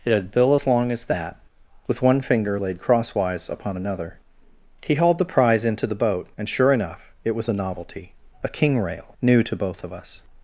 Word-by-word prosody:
It 120 - +2
had 100 -2 0
bill 125 +5 +5
as 145 - +2
long 120 -2 +2
as 120 0 -3
that," - - -4 0.5
with - - -2
one 130 +1 +5
finger 105 -6 0
laid 95 -3 -4
crosswise 100 -7 +1
upon 100 -2 -6
another. 95 -3 -6 0.6
He 150 - +1
hauled 170 +1 +4
the 185 - +2
prize 120 -9 +3
into 110 -2 0
the 110 - -4
boat, 100 -4 -1
and 105 +1 -6
sure 135 +1 +4
enough, 125 - -3
it 115 - -1
was 115 0 -2
a - - +2
novelty, 95 -1 -7 0.3
a - - -2
king 145 -4 +1
rail, 95 -6 -6
new 125 -2 +6
to - - -4
both 95 -3 -5
of - - -10
us. - - -6
115 Hz, 205 wpm, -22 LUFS, 100-125 Hz, 0.6 s, new